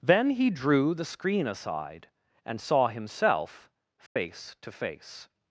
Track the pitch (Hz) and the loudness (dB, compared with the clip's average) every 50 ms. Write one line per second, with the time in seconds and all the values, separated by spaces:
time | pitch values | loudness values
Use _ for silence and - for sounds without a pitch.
0 | - 127 175 214 254 285 269 240 262 254 185 135 120 143 147 139 135 156 170 160 | 6 6 6 6 6 0 0 2 2 0 0 0 2 4 4 4 4 2 0 -2
1 | 165 - - _ - 190 202 202 151 113 98 - - 104 82 78 76 73 80 82 | -6 -10 -10 _ -4 -2 0 0 0 -2 -4 -6 -6 -6 -4 -4 -6 -8 -12 -16
2 | - _ _ _ _ _ _ _ _ 117 117 110 - - 160 139 127 117 110 117 | -20 _ _ _ _ _ _ _ _ -10 -10 -10 -2 2 4 4 4 2 0 -6
3 | 107 101 - - 220 214 117 78 76 - - - - _ _ _ _ _ _ _ | -10 -10 -4 0 2 2 2 2 -2 -6 -12 -20 -20 _ _ _ _ _ _ _
4 | - _ _ - 90 82 - - - - - _ - 117 - - 123 90 76 - | -20 _ _ -4 -4 -4 -8 -16 -18 -18 -18 _ -16 -16 -10 -8 -8 -8 -8 -10
5 | - - - - - _ _ _ _ _ | -18 -20 -20 -20 -20 _ _ _ _ _